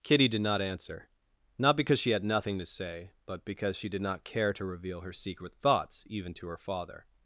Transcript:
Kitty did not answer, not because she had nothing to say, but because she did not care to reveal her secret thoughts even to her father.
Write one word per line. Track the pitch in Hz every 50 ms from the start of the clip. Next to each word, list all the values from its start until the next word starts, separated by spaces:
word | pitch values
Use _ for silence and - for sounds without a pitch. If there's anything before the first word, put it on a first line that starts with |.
| -
Kitty | - 151 139 135
did | 123 110 107
not | 104 107 104 98
answer, | 95 95 92 87 - - 78 - - _ _ _ _ _ _ _ _ _ _
not | - 127 139 151
because | 151 143 - 143 127
she | - 123
had | 110 101 101
nothing | 104 110 107 - 104 98
to | 92 87
say, | - - - 95 87 85 85 87 98 _ _ _
but | - 95 90 _
because | - 98 - 107 101 95
she | - -
did | 104 95 95
not | 98 98 95 87 _
care | - - 113 107 104 98
to | - 101
reveal | 95 90 87 90 92 90 87
her | 87 92 90
secret | - - 98 90 - 90 87 - _
thoughts | - 139 135 92 78 - - - -
even | - 110 104 90 90 85
to | - -
her | 85 85
father. | - - - 95 90 87 80 - - - _ _ _ _